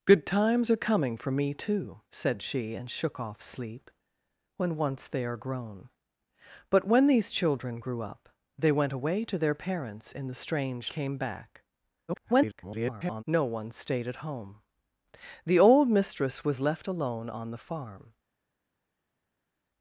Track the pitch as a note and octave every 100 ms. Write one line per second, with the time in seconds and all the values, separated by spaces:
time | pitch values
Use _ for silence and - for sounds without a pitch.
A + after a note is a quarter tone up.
0 | - G3 - G3 A3 A#3+ A3+ A3+ - G#3+
1 | C3 A2+ C#3+ C3+ C#3+ C#3+ - G#3 A#2 E2+
2 | _ - C#3+ A2+ - C3+ A2 G#2+ B2 -
3 | D#3 - A2+ A2 - - A#2 A#2 - _
4 | _ _ _ _ _ - F3+ D#3 D3 C3+
5 | - C3+ A#2+ A#2 B2+ C3 A2+ G2 - _
6 | _ _ _ _ - - _ G3 G3 A#3+
7 | C#4 B3 - - E3+ C#3 B2+ A#2 B2+ A#2+
8 | G#2+ - _ _ _ - D#3 C#3+ C#3 C3
9 | C#3+ G3 A3+ E3+ D3+ D3 F#3 F#3 B2 G#2
10 | - - C3+ B2+ - D#3 C3+ B2 A#2 D#3
11 | C#3 C#3 C3 F#2+ G#2 - _ _ _ _
12 | - E3+ _ B3 G#2+ - F#2 G#2+ A#2 -
13 | F3 A2 A2 E3 C3 A2+ A2 - - B2+
14 | A#2+ B2 D#3 C3+ G2 G#2 _ _ _ _
15 | _ - - - - F3 G3+ C4+ C4+ G#3
16 | G3 - C3+ - D3 B2+ C#3 E3 - F3+
17 | C3+ A#2 A#2 A#2 A2+ A2+ - D#3+ A#2+ F#2+
18 | A2 _ _ _ _ _ _ _ _ _
19 | _ _ _ _ _ _ _ _